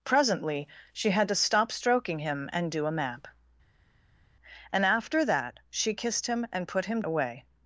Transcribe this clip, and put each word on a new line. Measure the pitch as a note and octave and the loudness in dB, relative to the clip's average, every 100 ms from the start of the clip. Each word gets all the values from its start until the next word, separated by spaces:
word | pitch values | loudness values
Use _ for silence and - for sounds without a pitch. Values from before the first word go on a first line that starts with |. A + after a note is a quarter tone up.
Presently | - C4+ C4 F3 D#3 D3 D3 - - | 4 4 4 2 -2 -4 -8 -18 -18
she | - G#3+ | -2 2
had | F#3+ G#3 | 2 2
to | |
stop | G3+ - G#3+ A3+ | 2 2 2 2
stroking | - A#3+ B3 A#3+ D#3+ | 0 2 2 2 -4
him | D3+ C#3+ C#3 | -2 -4 -4
and | F3 E3+ | -2 -2
do | D#3 D3+ | 0 0
a | |
map. | D#3+ C3+ B2 - _ _ _ _ _ _ _ _ _ _ _ - - - | 0 -2 -6 -16 _ _ _ _ _ _ _ _ _ _ _ -20 -20 -4
And | F#3+ | 0
after | F#3+ A3+ - D#4 | 2 2 2 0
that | C#4 D3 B2 - _ | 2 2 -2 -12 _
she | - A3 | -4 -2
kissed | G#3+ A#3 A3+ - | -2 -2 -2 -2
him | A#3+ A#3 | -4 -2
and | F#3 F3+ | -4 -2
put | F#3+ | -2
him | F#3+ A3+ F#3 | -2 -4 -2
away. | D#3+ B2+ A#2+ - _ | 0 -2 -4 -16 _